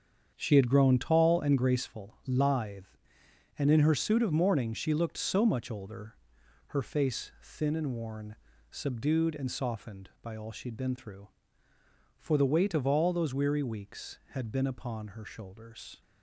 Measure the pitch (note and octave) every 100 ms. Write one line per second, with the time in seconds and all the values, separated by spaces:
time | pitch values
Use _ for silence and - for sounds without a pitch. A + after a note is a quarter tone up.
0 | _ _ _ _ - C#3+ B2+ C#3 C3+ B2+
1 | - D#3+ E3 E3+ D3 C3+ B2+ B2 - A2
2 | G2+ - - B2+ C#3 C3+ G#2+ G2 - _
3 | _ _ _ _ _ - C#3+ D#3 D3+ D3+
4 | - A3 A3 D#3 F#3 D#3+ A#2 A2+ - D3+
5 | E3 - - F#3+ A#3 B2+ - G#2+ G2 G#2+
6 | G#2+ - _ _ _ _ _ C#3+ - D3
7 | C#3 - - - - - D3+ D#3+ D3+ A#2+
8 | A2+ G#2+ G#2+ G#2 _ _ _ - C#3+ A#2+
9 | C#3 D#3+ E3 D3+ C3 - B2+ A2 - G2
10 | F#2+ _ A#2 A2 A2 - B2 A2+ C3 B2
11 | - G2 G2+ _ _ _ _ _ _ _
12 | _ _ - D3 C3+ D#3 G3 D3+ C3 D3
13 | E3+ F3 D#3+ C3+ C#3+ D3 C3 A2 G2+ -
14 | - - _ C3+ A2+ C3 C3+ C3 B2 A2
15 | G#2 G#2+ G#2+ - F#2+ G#2+ A2+ A2+ - -
16 | _ _